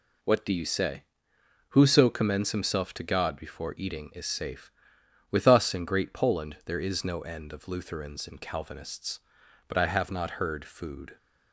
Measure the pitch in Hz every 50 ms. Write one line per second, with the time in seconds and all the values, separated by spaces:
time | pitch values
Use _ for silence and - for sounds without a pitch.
0 | _ _ _ _ _ - 107 - - - 95 85 80 - - - 95 82 71 -
1 | _ _ _ _ _ _ _ _ _ _ _ _ _ _ - 139 143 135 - -
2 | 131 120 - - 110 104 98 98 101 - - 104 92 - - 98 92 - - -
3 | 85 - 98 92 90 80 71 71 78 - - - 85 82 - - 95 92 82 76
4 | 76 - - 73 73 - - - 82 71 71 - - - _ _ _ - _ _
5 | _ _ _ _ _ _ - 101 - 135 123 117 - - - 90 87 - 95 95
6 | 92 - - - - 127 101 82 76 76 73 - _ - 85 82 85 98 95 87
7 | - 92 87 82 78 85 82 80 78 76 76 76 - - 90 90 87 - 87 78
8 | 73 71 73 69 - - - - - - - 80 78 - 71 69 - - - -
9 | - - - - _ _ _ _ - - - _ _ _ - 90 87 82 90 95
10 | 90 - 95 90 85 82 - - 95 82 78 76 - - - - 87 78 71 69
11 | 71 - - _ _ _ _ _ _ _